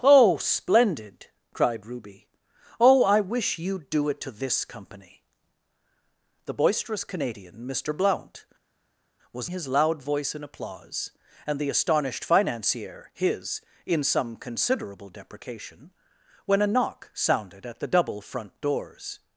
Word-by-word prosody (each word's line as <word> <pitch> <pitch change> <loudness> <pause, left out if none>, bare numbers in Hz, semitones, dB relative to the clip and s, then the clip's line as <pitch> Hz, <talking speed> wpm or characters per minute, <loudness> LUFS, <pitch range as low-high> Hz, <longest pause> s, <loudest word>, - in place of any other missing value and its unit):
"Oh, 255 - +9
splendid," 180 - +2 0.3
cried 115 -3 0
Ruby. 110 -5 -12 0.5
"Oh, 255 +2 +9
I 205 +2 +5
wish 210 -2 -1
you'd 180 -4 -5
do 150 -1 +1
it 145 0 -3
to 135 - -6
this 130 +3 -1
company." 100 -4 -17 1.2
The - - -5
boisterous 215 -1 +1
Canadian, 115 - -7
Mister 135 +3 -2
Blount, 190 +4 -1 0.9
was 125 +4 -5
his 175 -5 -6
loud 150 +3 +2
voice 145 +1 -2
in 150 - -9
applause, 95 - -8 0.3
and 150 -1 -2
the 145 -1 -1
astonished 150 -7 +1
financier 165 - +1
his - - -2 0.2
(in 165 -4 +1
some 120 -4 +1
considerable 115 - -2
deprecation), 90 - -13 0.5
when 200 +1 +3
a 205 - +3
knock 245 +4 -1
sounded 100 -2 0
at 120 -1 -10
the - - -5
double 175 -12 +2
front 105 -1 -10
doors. 145 0 -4
145 Hz, 130 wpm, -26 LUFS, 115-190 Hz, 1.2 s, Oh